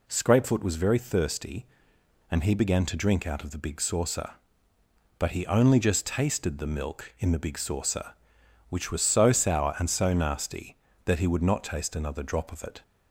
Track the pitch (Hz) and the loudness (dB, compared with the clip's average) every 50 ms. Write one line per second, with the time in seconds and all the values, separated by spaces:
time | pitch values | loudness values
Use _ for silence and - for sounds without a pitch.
0 | _ _ - - - - 117 131 - - 117 - - 95 80 80 90 101 120 120 | _ _ -6 -2 6 6 6 6 6 2 -2 0 0 -2 -2 0 2 2 2 2
1 | - - - 95 78 76 - - - - 73 113 - _ _ _ _ _ _ _ | 0 0 0 0 0 0 -2 -8 -10 -10 -12 -12 -12 _ _ _ _ _ _ _
2 | _ _ _ _ _ _ - 85 76 104 104 101 113 95 92 92 90 - - 80 | _ _ _ _ _ _ -2 0 2 2 2 2 2 2 4 2 2 0 -2 -2
3 | - 104 101 85 - - 73 71 - 73 76 76 - 80 71 - - - 95 85 | 2 2 2 2 0 -4 -8 -8 -8 -12 -12 -10 -10 -10 -6 -6 -4 -2 -2 -2
4 | 85 - - - - - - _ _ _ _ _ _ _ _ _ _ _ _ _ | -2 -2 -4 -8 -8 -10 -14 _ _ _ _ _ _ _ _ _ _ _ _ _
5 | _ _ _ _ - 82 - 90 90 80 90 110 123 131 135 123 104 107 98 - | _ _ _ _ -2 -2 -2 -4 -2 0 4 6 6 8 6 6 4 4 0 0
6 | - - - - 139 151 - - - 90 73 71 73 73 76 71 67 73 - - | -4 -4 -4 -2 -2 -2 -4 -2 -4 -4 -4 -4 -4 -4 -4 -4 -4 -6 -8 -12
7 | - - _ _ - 87 82 76 - 80 71 - - - 73 67 - - - - | -18 -20 _ _ 0 2 2 2 0 -4 -6 -6 -6 -6 -6 -4 -4 -4 -4 -4
8 | - - - _ _ _ _ _ _ _ _ _ _ _ 92 90 - - - 82 | -8 -10 -16 _ _ _ _ _ _ _ _ _ _ _ -6 -6 -4 -4 -4 -2
9 | - - - 117 107 123 123 - - 95 85 76 71 73 76 - 87 85 - - | 0 2 4 6 6 6 6 4 2 2 2 2 0 -2 -2 -2 -2 -2 0 0
10 | 95 92 90 87 82 76 71 - - - - 85 - - - _ _ _ _ _ | 2 2 2 2 2 0 -2 -4 -6 -10 -10 -12 -12 -14 -20 _ _ _ _ _
11 | _ - 90 78 95 87 85 85 85 92 101 - - - - 76 73 - - 80 | _ 0 0 2 2 2 2 2 2 2 2 0 -2 -6 -6 -6 -6 -6 -6 -4
12 | 78 76 69 73 71 - - 80 - - 82 - - - - - _ _ _ _ | -6 -4 -6 -6 -6 -4 -4 -4 -4 -6 -12 -12 -12 -14 -14 -16 _ _ _ _
13 | _ _ | _ _